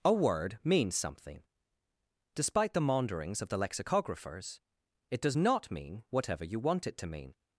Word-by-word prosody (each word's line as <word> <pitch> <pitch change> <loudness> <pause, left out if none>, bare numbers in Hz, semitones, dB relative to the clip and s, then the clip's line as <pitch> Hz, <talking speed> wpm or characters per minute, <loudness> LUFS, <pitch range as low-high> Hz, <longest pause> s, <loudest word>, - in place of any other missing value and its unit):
A - - +7
word 95 - +2
means 155 - +4
something; - - -4 0.9
despite 215 +8 +2
the 175 - +3
maunderings 110 - 0
of - - -6
the 100 - -1
lexicographers, 100 0 -2 0.5
it 125 -2 -3
does 145 -1 +2
not 230 +8 +4
mean 85 +10 -9
whatever 130 -8 -1
you 85 +8 -4
want 165 +8 +1
it - - -5
to - - -7
mean. 75 -5 -10
125 Hz, 160 wpm, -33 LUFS, -, 0.9 s, A